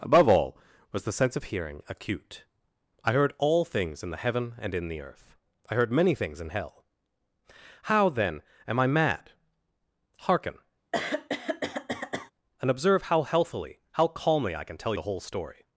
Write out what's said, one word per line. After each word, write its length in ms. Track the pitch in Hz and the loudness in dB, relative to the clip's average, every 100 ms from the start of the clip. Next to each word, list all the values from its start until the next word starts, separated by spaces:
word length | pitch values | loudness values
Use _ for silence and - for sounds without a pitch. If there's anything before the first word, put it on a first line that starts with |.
Above 260 | - 160 143 | 6 6 8
all 300 | 90 67 - _ _ _ | 6 4 -6 _ _ _
was 120 | 104 | -6
the 80 | - | -4
sense 240 | - 127 | 0 0
of 100 | - | -2
hearing 380 | - 98 80 73 - | -6 -6 -6 -10 -14
acute. 560 | 95 - 98 _ - _ _ _ _ _ _ | -12 -8 -8 _ -20 _ _ _ _ _ _
I 100 | - | 0
heard 200 | 127 143 - | 2 0 0
all 260 | 143 170 | 2 2
things 380 | 165 110 87 76 | 0 -2 -4 -6
in 80 | 90 | -8
the 80 | 80 | -4
heaven 380 | 120 120 120 117 | -2 -2 -6 -6
and 160 | 107 | -4
in 140 | 90 85 | -4 -4
the 120 | 78 | -8
earth. 360 | 69 - - _ _ _ - | -12 -18 -20 _ _ _ -6
I 60 | |
heard 160 | 110 117 | -2 0
many 240 | 131 180 | 2 2
things 260 | 147 87 78 | 0 -4 -6
in 80 | 80 | -8
hell. 360 | 101 73 _ _ _ _ _ _ _ _ - - - | -6 -8 _ _ _ _ _ _ _ _ -20 -20 -16
How, 260 | - 214 196 | 0 2 4
then, 320 | 123 98 73 _ _ - | 2 -2 -2 _ _ -4
am 120 | 120 | 0
I 80 | 131 | 2
mad? 440 | 151 151 85 - _ _ _ _ _ _ _ _ _ | 4 2 0 -8 _ _ _ _ _ _ _ _ _
Hearken! 340 | - 180 - - _ _ _ - - 294 - - - - - - - 240 - - - _ _ _ | 0 0 0 -12 _ _ _ -6 -2 -6 -4 -8 -6 -6 -6 -8 -8 -10 -8 -10 -12 _ _ _
and 80 | 131 | -2
observe 340 | 131 175 196 | 2 4 2
how 180 | - 165 | 2 0
healthily, 560 | 139 165 170 107 71 - _ | 2 0 0 -4 -8 -12 _
how 140 | - 160 | 2 2
calmly 480 | - - 156 107 | 2 2 2 2
I 100 | 78 | -2
can 120 | 80 82 | -8 -6
tell 180 | 113 | -2
the 80 | 104 | -2
whole 180 | 92 92 | -2 -6
story. 460 | - 101 80 - _ | -6 -8 -8 -14 _